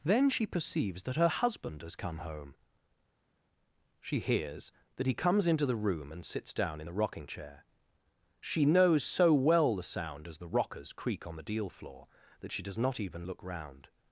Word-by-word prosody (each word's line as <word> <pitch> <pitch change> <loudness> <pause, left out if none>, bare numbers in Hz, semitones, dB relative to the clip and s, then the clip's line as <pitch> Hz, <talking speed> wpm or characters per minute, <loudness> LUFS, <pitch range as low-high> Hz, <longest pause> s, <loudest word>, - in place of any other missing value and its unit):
Then 230 - +5
she 230 -5 +1
perceives 100 - -1
that 130 - -4
her 170 +2 +5
husband 170 - 0
has 85 +1 -7
come 85 -5 -6
home. 75 -4 -10 1.5
She - - -2
hears - - -2 0.3
that 130 - -2
he 130 - +3
comes 180 +5 +2
into 160 -3 +3
the 125 -3 0
room 90 -10 -2
and 85 +1 -9
sits - - -4
down 75 -1 -2
in 80 - -10
the 85 - -9
rocking 95 -7 -2
chair. 70 0 -11 0.8
She 150 - +1
knows 165 -1 +6
so 170 -4 +6
well 145 -4 +5
the 90 - -6
sound 80 -3 -5
as 80 -2 -10
the 85 - -11
rockers - - -2
creak - - -5
on 85 -1 -9
the 80 - -10
deal 105 -2 -3
floor 65 -5 -15 0.3
that - - -10
she - - -3
does 100 +2 -6
not 130 +1 0
even 90 -4 -6
look 95 +1 -9
round. 75 -7 -10
100 Hz, 190 wpm, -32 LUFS, -, 1.5 s, knows